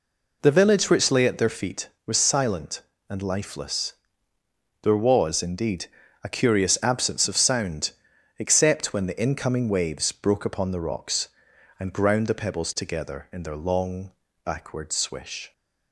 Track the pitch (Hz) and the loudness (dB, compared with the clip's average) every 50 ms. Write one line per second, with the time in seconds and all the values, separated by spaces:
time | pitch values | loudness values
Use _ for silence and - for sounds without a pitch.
0 | _ _ _ _ _ _ _ _ - 147 139 175 196 208 214 190 - - 175 139 | _ _ _ _ _ _ _ _ 4 6 8 8 6 6 6 4 4 4 4 4
1 | - - 135 127 127 117 90 - 117 110 - - - 92 90 - - - _ _ | 4 2 4 4 4 2 2 0 -2 -2 -2 -4 -6 -6 -6 -8 -10 -12 _ _
2 | _ - 113 - - - - 143 135 117 98 80 76 - - - _ _ _ _ | _ -2 0 2 2 2 2 2 0 0 -2 -4 -6 -10 -12 -14 _ _ _ _
3 | _ _ 104 95 95 95 92 104 101 - - 73 69 67 - - - - - _ | _ _ -8 -6 -4 -4 -4 -4 -6 -8 -10 -12 -8 -6 -6 -6 -6 -6 -10 _
4 | _ _ _ _ _ _ _ _ _ _ _ _ _ _ _ _ - 107 107 104 | _ _ _ _ _ _ _ _ _ _ _ _ _ _ _ _ 2 2 2 4
5 | 110 123 131 113 85 78 80 - 90 87 90 90 113 113 95 85 - - _ - | 4 4 4 4 4 2 0 -4 -4 -4 -4 -2 -2 -2 -2 -4 -6 -14 _ -20
6 | _ _ _ _ - - - - - 123 110 98 95 87 - - - 120 127 - | _ _ _ _ -10 -8 -2 2 4 4 4 4 4 2 2 2 2 0 0 0
7 | - - 82 - - 104 95 - - - 131 120 107 90 78 76 - - - _ | -2 -4 -2 -2 -2 -2 0 0 2 2 2 0 -2 -4 -4 -6 -6 -8 -8 _
8 | _ _ _ _ _ _ _ _ 110 - - - 156 156 147 - - - - 101 | _ _ _ _ _ _ _ _ 0 2 4 4 6 4 4 2 -4 -6 -4 -4
9 | 95 90 87 - 110 135 139 - - 127 127 123 123 110 98 92 87 80 76 - | -2 -4 -2 -2 0 -2 -2 0 0 0 0 0 0 0 0 0 0 -2 -2 -4
10 | - - - _ - 98 104 101 - 104 - - 95 92 92 87 82 78 60 - | -4 -4 -4 _ 0 0 0 0 -2 -6 -4 -2 -2 -2 -2 -4 -4 -4 -6 -6
11 | - - - - - - _ _ _ _ _ _ _ _ _ _ 98 92 - - | -6 -6 -4 -4 -6 -6 _ _ _ _ _ _ _ _ _ _ -8 -6 -2 2
12 | 101 101 104 110 113 110 110 - - 98 73 82 82 - - - 98 - 82 80 | 4 4 4 4 2 0 -2 -2 -4 -4 -4 -4 -6 -4 -6 -6 -6 -4 -4 -6
13 | 73 73 69 71 - _ - 92 82 80 76 76 80 90 90 92 92 92 92 92 | -6 -6 -10 -12 -12 _ -12 -10 -8 -8 -8 -6 -2 0 0 0 0 -2 -6 -10
14 | 95 98 _ _ _ _ _ _ _ - 82 76 _ - - 78 78 76 - - | -10 -14 _ _ _ _ _ _ _ -8 -8 -8 _ -12 -12 -12 -8 -6 -4 -4
15 | - - 67 65 67 - - - - - _ _ _ _ _ _ _ _ | -4 -4 -8 -12 -12 -12 -12 -14 -14 -16 _ _ _ _ _ _ _ _